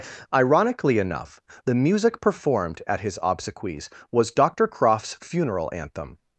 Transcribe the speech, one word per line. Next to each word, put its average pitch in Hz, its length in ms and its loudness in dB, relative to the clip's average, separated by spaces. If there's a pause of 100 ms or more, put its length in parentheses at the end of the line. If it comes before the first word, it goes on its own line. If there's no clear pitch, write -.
(320)
Ironically 143 640 2
enough, 85 420 -4 (260)
the 123 100 2
music 196 460 2
performed 107 680 0
at 95 140 -2
his 101 200 -6
obsequies 87 680 -6 (240)
was 117 180 4
"Doctor 160 340 2
Croft's 110 540 0
Funeral 104 540 -4
Anthem." 76 460 -12 (180)